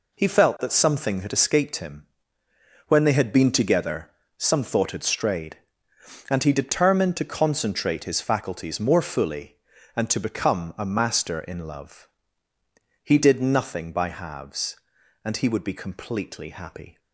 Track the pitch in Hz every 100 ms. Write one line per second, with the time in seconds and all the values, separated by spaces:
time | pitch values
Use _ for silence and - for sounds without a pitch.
0 | _ _ 196 - 156 - 127 - 160 143
1 | - 95 95 - - 151 139 - 82 73
2 | _ _ _ _ _ _ _ _ _ 151
3 | 151 139 117 131 131 123 95 92 82 78
4 | - _ _ _ - 151 120 104 95 85
5 | - - 110 90 78 - _ _ _ _
6 | - - - 135 151 135 - - 180 190
7 | 185 175 147 - 156 147 107 95 95 82
8 | - 87 - 107 - 90 82 76 110 170
9 | - - 87 76 73 _ _ - _ -
10 | 113 117 101 - 156 98 85 - 98 104
11 | 117 - - 80 - 87 80 71 73 -
12 | _ _ _ _ _ _ _ _ _ _
13 | - 147 147 123 131 135 - 85 82 82
14 | 87 82 85 73 69 - - - _ _
15 | _ _ 110 107 127 107 98 90 98 90
16 | - 110 92 - 80 80 82 - - _
17 | _